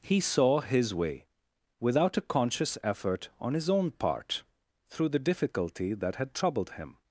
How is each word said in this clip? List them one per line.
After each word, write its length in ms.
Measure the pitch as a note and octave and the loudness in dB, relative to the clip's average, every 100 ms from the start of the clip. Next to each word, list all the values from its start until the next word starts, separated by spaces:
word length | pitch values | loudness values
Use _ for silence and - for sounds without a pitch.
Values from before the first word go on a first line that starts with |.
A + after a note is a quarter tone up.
He 180 | - G3 | 2 2
saw 420 | - - B2+ D3 | 2 4 6 4
his 320 | G2+ B2+ A2+ | 2 0 2
way, 320 | F2 E2 C2+ _ _ _ _ _ _ | -2 -2 -4 _ _ _ _ _ _
without 380 | A#2+ C3 F#3 - | 2 4 2 0
a 40 | |
conscious 560 | - C#3+ B2 - - - | 0 0 0 0 -4 -2
effort 460 | G#2+ G2+ G2 F#2 - _ | -4 -2 -2 -4 -6 _
on 140 | A#2 | -4
his 160 | D#3 D#3+ | -2 0
own 220 | G3 F3 | 0 0
part, 520 | - F#2 B1 - - - _ _ _ _ | -2 -2 -2 -4 -8 -8 _ _ _ _
through 200 | - D#3+ | -4 0
the 100 | C#3+ | 0
difficulty 720 | C3+ F3+ C#3+ - E2+ - F#2 | 0 -2 -2 -2 -4 -2 -4
that 220 | G#2 F2+ | -2 -4
had 180 | - C3 | -4 -6
troubled 380 | - F3+ B2+ F2+ | 0 0 0 -4
him. 260 | - D2+ - _ | -8 -14 -16 _